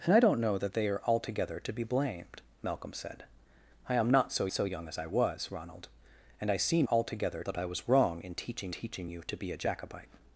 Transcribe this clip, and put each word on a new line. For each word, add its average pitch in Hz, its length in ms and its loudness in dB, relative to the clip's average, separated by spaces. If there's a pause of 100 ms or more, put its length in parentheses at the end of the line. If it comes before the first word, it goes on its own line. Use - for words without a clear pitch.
"And 175 120 6
I 226 40 10
don't 165 220 6
know 107 160 2
that 98 160 -2
they 107 140 2
are 101 180 0
altogether 104 540 0
to - 140 -6
be 113 100 -4
blamed," 123 580 -2 (220)
Malcolm 87 300 -4
said. - 320 -12 (640)
"I 127 60 0
am 120 160 4
not 131 220 6
so 98 200 0
so 104 160 0
young 85 240 -4
as 80 100 -6
I 82 80 -6
was, 90 420 0
Ronald, 90 380 -10 (540)
and 104 100 0
I 98 60 2
see 160 320 2
altogether 104 540 0
that - 160 -4
I 90 80 -2
was 90 200 -6
wrong 113 360 4
in 90 120 -8
teaching 98 380 -8
teaching 90 400 -6
you 85 140 -8
to - 160 -8
be 90 140 -4
a 78 60 -6
Jacobite. - 520 -6 (260)